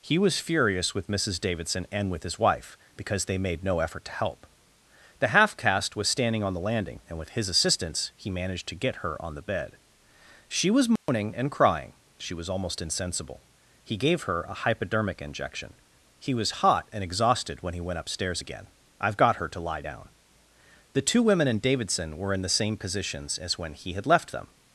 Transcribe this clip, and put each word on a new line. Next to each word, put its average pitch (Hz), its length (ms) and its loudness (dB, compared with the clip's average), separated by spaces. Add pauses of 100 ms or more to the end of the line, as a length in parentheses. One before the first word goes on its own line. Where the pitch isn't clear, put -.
He 147 160 2
was 185 220 4
furious 107 560 2
with 98 140 -2
Missus 101 280 0
Davidson 87 540 -2
and 101 180 0
with 87 140 -4
his - 160 -6
wife 104 360 4 (220)
because 101 280 -2
they 95 120 0
made 92 260 -2
no 92 160 2
effort - 260 -2
to - 60 -10
help. - 360 -4 (720)
The 131 80 2
half 202 280 6
caste 98 400 2
was 104 140 0
standing 113 320 2
on 98 140 0
the 87 40 -2
landing 98 480 -2
and 82 120 -8
with 78 100 -8
his 104 200 -2
assistance 87 680 0
he - 160 -6
managed 90 380 -4
to 87 60 -10
get - 220 -4
her 80 240 -6
on 80 140 -8
the 73 80 -12
bed. 90 340 -4 (720)
She - 240 0
was 247 180 6
moaning 113 460 0
and 135 160 -2
crying. 80 420 0 (240)
She - 160 -8
was 85 160 -6
almost 92 320 -4
insensible. 85 600 -6 (420)
He - 120 -4
gave 147 280 2
her 87 200 0
a 101 120 -8
hypodermic 110 680 0
injection. 69 540 -10 (440)
He - 140 -2
was 113 280 0
hot 135 300 4
and 104 120 -4
exhausted 95 580 0
when 87 140 -4
he 87 60 -6
went 87 180 -4
upstairs 90 420 -4
again. - 300 -10 (320)
"I've 104 160 0
got 117 200 6
her 82 120 -4
to 87 120 -8
lie 80 220 -4
down." 71 300 -10 (840)
The 135 100 0
two 240 200 4
women 185 260 6
and 110 140 2
Davidson 92 560 0
were 98 160 0
in 95 80 0
the 90 160 0
same 107 180 0
positions 90 640 -6
as 85 200 -4
when 82 140 -6
he 85 220 -10
had 98 120 -4
left - 260 4
them. 50 180 -10 (240)